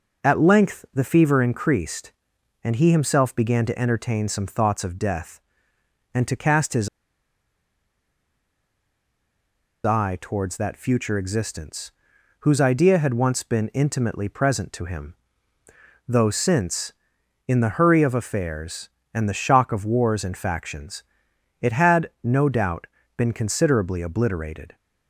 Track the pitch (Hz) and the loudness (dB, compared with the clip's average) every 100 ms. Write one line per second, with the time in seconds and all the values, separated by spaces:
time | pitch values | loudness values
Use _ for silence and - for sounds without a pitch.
0 | _ _ 139 107 160 208 196 - - 131 | _ _ 0 4 6 6 4 -2 -8 -4
1 | 123 170 156 139 120 117 - 120 80 - | 2 4 6 4 2 0 0 0 -2 -12
2 | - _ _ _ _ _ 117 113 170 165 | -14 _ _ _ _ _ -4 2 4 4
3 | 135 147 127 - 117 120 113 - 120 117 | 2 2 0 0 0 0 -2 -2 -2 -2
4 | - 110 107 - 95 - 107 104 95 90 | -2 -2 -2 -4 -6 0 0 0 -6 -4
5 | 104 85 - - _ _ _ _ _ _ | -4 -4 -10 -20 _ _ _ _ _ _
6 | _ 123 123 131 156 151 - 123 101 _ | _ -4 -2 -2 2 2 2 -2 -4 _
7 | _ _ _ _ _ _ _ _ _ _ | _ _ _ _ _ _ _ _ _ _
8 | _ _ _ _ _ _ _ _ _ _ | _ _ _ _ _ _ _ _ _ _
9 | _ _ _ _ _ _ _ _ 107 110 | _ _ _ _ _ _ _ _ 0 0
10 | 101 92 - 104 95 - 104 - - 123 | 0 -4 -4 -4 -4 -4 -6 -4 -2 -2
11 | - 104 92 107 107 - 76 - - _ | 0 -2 -2 -4 -4 -10 -12 -14 -16 _
12 | _ _ _ _ 151 139 135 127 180 185 | _ _ _ _ 0 4 2 4 4 4
13 | 147 117 127 127 - 113 107 - 143 - | 2 0 0 -2 -2 -2 -2 -2 -2 0
14 | 113 - 101 - 139 120 85 - 87 82 | -4 -4 -8 0 0 0 -6 -8 -8 -8
15 | 73 - _ _ _ _ _ _ - _ | -10 -18 _ _ _ _ _ _ -20 _
16 | - 120 107 - - 160 87 - - _ | -2 2 2 0 0 0 0 -6 -10 _
17 | _ _ _ _ - 127 113 - 170 165 | _ _ _ _ -2 2 2 2 4 4
18 | 143 123 - 104 85 78 80 - - _ | 4 0 -4 -6 -4 -8 -10 -14 -16 _
19 | _ 113 104 101 - 135 123 107 104 120 | _ -4 -2 -4 2 4 4 -4 -2 0
20 | 117 107 95 87 98 82 - 76 76 - | 0 -2 -4 -6 -6 -6 -8 -14 -14 -16
21 | _ _ _ _ _ _ 120 113 175 170 | _ _ _ _ _ _ -4 2 4 4
22 | - _ 117 131 147 120 98 82 - _ | 0 _ -2 2 2 0 -2 -4 -12 _
23 | _ - 117 110 107 - 165 123 92 90 | _ -4 -4 -2 -6 0 2 2 0 -4
24 | 85 85 117 87 78 78 - _ _ _ | -4 -2 -2 -2 -8 -12 -16 _ _ _